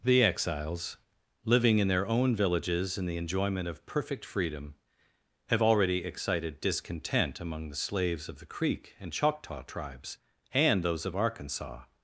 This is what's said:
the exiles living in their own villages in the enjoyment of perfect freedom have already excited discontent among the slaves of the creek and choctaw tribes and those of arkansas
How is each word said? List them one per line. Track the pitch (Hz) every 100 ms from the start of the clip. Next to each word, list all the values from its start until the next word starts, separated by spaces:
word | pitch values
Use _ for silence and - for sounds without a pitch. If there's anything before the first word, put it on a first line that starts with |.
the | 123 127
exiles | 104 85 - 76 76 85 - - _ _ _ _
living | 110 120 117 107
in | 98
their | 92 98
own | 117 131
villages | 104 98 87 87 87 92 -
in |
the | 90 85
enjoyment | 85 95 98 95 87
of | 82
perfect | - 151 - 127
freedom | - 104 85 73 73 73 _ _ _ _ _ _ _
have | 113
already | 110 107 92 90
excited | 85 - - 87 82 76
discontent | 98 85 - 82 - 131 78 -
among | 82 78 78
the |
slaves | 73 - 101 90 82 -
of | 69
the | 78
creek | - 160 - - -
and | 92
choctaw | - 151 151 - 69
tribes | - 87 71 65 - - _ _ _
and | 127 156 101
those | 85 82
of | 95 87
arkansas | 113 - 73 - 65 58 - _